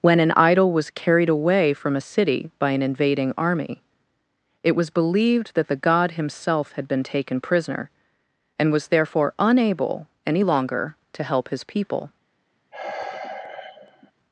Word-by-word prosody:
When 170 -1 +6
an 165 0 +4
idol 180 +3 +6
was 155 -3 -1
carried 170 0 +2
away 160 0 +3
from 145 0 -3
a 135 - -5
city 205 -6 0
by 140 0 0
an 135 0 0
invading 135 0 0
army, 165 -2 -2 0.8
it 165 -1 +3
was 170 -2 0
believed 210 +8 +1
that 160 -3 0
the 140 - -1
god 170 +5 +2
himself 155 -1 -3
had 140 -2 -8
been 135 -2 -1
taken 135 -1 -4
prisoner, 160 -2 -2 0.7
and 155 +1 +2
was 150 -2 -1
therefore 155 -2 +1
unable 210 -7 +1 0.2
any 165 +7 +1
longer 140 -4 -1 0.2
to 155 - -7
help 130 -4 -2
his 135 -3 -7
people. 205 -2 -5
160 Hz, 145 wpm, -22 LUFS, 140-175 Hz, 0.8 s, When